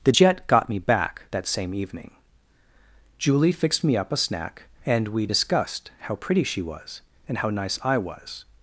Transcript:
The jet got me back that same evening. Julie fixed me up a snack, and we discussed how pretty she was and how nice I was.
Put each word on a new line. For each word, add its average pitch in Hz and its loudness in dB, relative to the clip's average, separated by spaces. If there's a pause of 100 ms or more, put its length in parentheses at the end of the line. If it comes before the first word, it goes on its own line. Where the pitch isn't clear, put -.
The 139 6
jet 185 6
got - 4
me 104 -2
back 95 0
that 92 -6
same 92 -4
evening. 95 -8 (1040)
Julie 147 4
fixed - 0
me 139 4
up 95 -2
a 143 -2
snack, - -4 (240)
and 113 2
we 107 -2
discussed - -2 (100)
how - -6
pretty 190 0
she - -4
was 80 -10 (280)
and 127 -4
how 113 -4
nice 101 -4
I 131 2
was. - -10 (180)